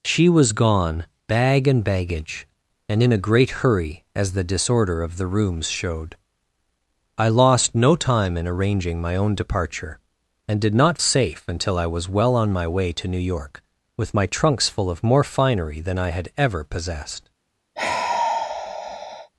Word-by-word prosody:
She 165 Hz, +2 st, +4 dB
was 150 Hz, -9 st, +6 dB
gone, 95 Hz, -7 st, +1 dB, 0.2 s
bag 130 Hz, +5 st, +3 dB
and 130 Hz, -5 st, +4 dB
baggage, 90 Hz, -6 st, -4 dB, 0.4 s
and 105 Hz, +3 st, +2 dB
in 125 Hz, -, +5 dB
a 110 Hz, -, +3 dB
great 115 Hz, +6 st, +2 dB
hurry, 90 Hz, -, 0 dB
as 100 Hz, -2 st, -2 dB
the 95 Hz, -1 st, -2 dB
disorder 95 Hz, -1 st, 0 dB
of 85 Hz, +1 st, -8 dB
the 95 Hz, -1 st, -4 dB
rooms 90 Hz, -5 st, -2 dB
showed. 80 Hz, -2 st, -5 dB, 1.0 s
I 110 Hz, 0 st, +2 dB
lost 125 Hz, +1 st, +5 dB
no 130 Hz, +8 st, +5 dB
time 120 Hz, -, 0 dB
in 85 Hz, 0 st, -4 dB
arranging 90 Hz, -1 st, -2 dB
my 85 Hz, +1 st, -4 dB
own 100 Hz, +2 st, 0 dB
departure -, -, -5 dB, 0.5 s
and 105 Hz, -1 st, -1 dB
did 110 Hz, 0 st, 0 dB
not 155 Hz, +9 st, +4 dB
safe 110 Hz, -, +2 dB
until 90 Hz, +2 st, -2 dB
I 85 Hz, -1 st, -1 dB
was 85 Hz, +2 st, -5 dB
well 105 Hz, +6 st, +2 dB
on 110 Hz, -3 st, +1 dB
my 90 Hz, -3 st, -2 dB
way 90 Hz, +1 st, -2 dB
to 95 Hz, -, -7 dB
New 90 Hz, 0 st, -4 dB
York 90 Hz, -1 st, -6 dB, 0.4 s
with -, -, -5 dB
my -, -, +2 dB
trunks -, -, +2 dB
full 95 Hz, -3 st, -4 dB
of 85 Hz, +3 st, -8 dB
more 135 Hz, +5 st, +5 dB
finery 90 Hz, -, -1 dB
than 90 Hz, +2 st, -5 dB
I 90 Hz, -1 st, -2 dB
had 90 Hz, 0 st, -7 dB
ever 115 Hz, -, 0 dB
possessed. 85 Hz, -1 st, -9 dB
95 Hz, 165 wpm, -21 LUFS, 85-115 Hz, 1.0 s, was